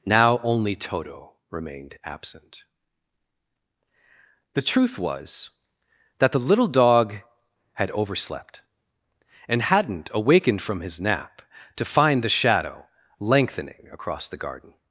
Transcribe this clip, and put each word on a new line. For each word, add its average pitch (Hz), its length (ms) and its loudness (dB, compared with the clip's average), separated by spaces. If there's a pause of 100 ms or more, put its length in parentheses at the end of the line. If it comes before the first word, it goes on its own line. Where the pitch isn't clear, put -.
Now 117 380 4
only 113 320 0
Toto 73 580 -10 (160)
remained 73 540 -10
absent. - 600 -16 (1900)
The 139 80 0
truth 254 360 0
was 73 540 -6 (680)
that 135 120 4
the 139 80 0
little 196 280 2
dog 120 500 4 (560)
had 98 180 -2
overslept - 680 -6 (880)
and 117 140 0
hadn't 113 520 -2
awakened 110 480 2
from 95 200 -6
his 82 180 -8
nap 92 420 -4 (340)
to - 100 -4
find 147 380 2
the 113 60 -2
shadow 76 560 0 (340)
lengthening 117 720 -2
across - 360 -8
the 76 100 -12
garden. 67 360 -12 (160)